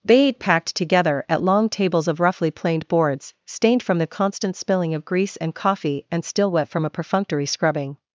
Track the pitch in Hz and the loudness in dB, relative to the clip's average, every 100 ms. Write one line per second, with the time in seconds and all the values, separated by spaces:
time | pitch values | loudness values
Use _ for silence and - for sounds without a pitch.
0 | - 247 277 247 - 165 - - 165 180 | 6 6 6 0 0 0 0 -6 2 2
1 | 165 143 - 160 180 196 220 - 190 170 | 2 -2 0 0 2 2 0 0 0 0
2 | 156 160 175 - 165 - 170 160 - 165 | 0 0 0 0 -4 -2 -2 -2 0 0
3 | 156 135 - _ - - 226 247 - 170 | 2 -2 -10 _ -18 0 2 2 0 0
4 | 160 - 196 - 196 180 - 185 165 156 | -2 -2 -2 -2 -6 -4 -2 0 0 -4
5 | - 185 196 - 160 - 196 196 156 143 | -2 -2 -2 -4 -8 -2 -2 0 -2 -4
6 | - 170 - 202 202 170 139 175 156 - | -4 -6 -2 0 2 0 0 -2 -4 -4
7 | 160 196 196 147 143 - 160 147 139 143 | -2 -2 0 -2 -2 0 0 0 -6 -10
8 | _ | _